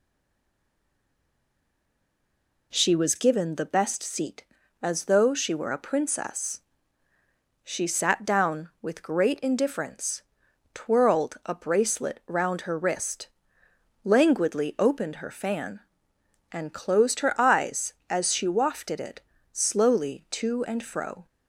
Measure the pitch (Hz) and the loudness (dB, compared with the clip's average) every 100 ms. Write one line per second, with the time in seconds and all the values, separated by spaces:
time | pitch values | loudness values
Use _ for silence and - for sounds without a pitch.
0 | _ _ _ _ _ _ _ _ _ _ | _ _ _ _ _ _ _ _ _ _
1 | _ _ _ _ _ _ _ _ _ _ | _ _ _ _ _ _ _ _ _ _
2 | _ _ _ _ _ _ _ - - 165 | _ _ _ _ _ _ _ 0 2 4
3 | 160 - 247 240 165 156 156 185 196 - | 2 2 2 2 -2 -4 -2 0 0 -4
4 | - - 156 - _ _ _ _ 175 165 | -8 -6 -6 -8 _ _ _ _ -4 -4
5 | - 196 233 277 - 160 117 135 - 277 | 4 4 6 2 -2 -2 -4 -6 -2 -2
6 | 294 - - - - - _ _ _ _ | -2 -4 -6 -8 -8 -10 _ _ _ _
7 | _ _ _ _ _ _ - - 170 - | _ _ _ _ _ _ -12 -4 -2 0
8 | 170 202 202 196 175 156 165 _ 160 165 | 2 0 2 2 2 -2 -10 _ -10 -10
9 | - 160 208 285 262 254 277 - 147 - | -4 2 2 2 -2 0 0 -2 -8 -6
10 | - - _ _ _ _ _ - - 233 | -8 -8 _ _ _ _ _ -16 0 4
11 | 240 160 147 - - 170 151 175 220 - | 6 4 0 -8 -8 -8 0 2 2 -2
12 | - - - 175 185 180 180 165 180 - | -6 -8 -6 -2 -2 -2 -4 -2 -2 -2
13 | - - - _ _ _ _ _ _ _ | -6 -10 -16 _ _ _ _ _ _ _
14 | - 170 330 247 165 147 147 - 214 277 | 2 6 6 4 2 0 -4 2 2 2
15 | 170 151 - - 196 190 98 101 _ _ | -6 -6 -12 -8 -6 -4 -6 -12 _ _
16 | _ _ _ _ _ 170 156 - - 190 | _ _ _ _ _ -10 -8 -8 2 4
17 | 247 - 277 - 254 180 - - - _ | 4 2 0 4 4 4 2 -6 -8 _
18 | _ 180 180 - 185 185 285 - - 151 | _ -2 0 0 0 0 0 -4 -10 -8
19 | 127 - _ _ _ - - 202 233 226 | -8 -14 _ _ _ -4 -2 4 4 4
20 | 143 131 _ - 226 240 240 226 - - | 0 -8 _ -4 -2 -2 -4 -6 -6 -8
21 | - - 175 _ | -8 -12 -18 _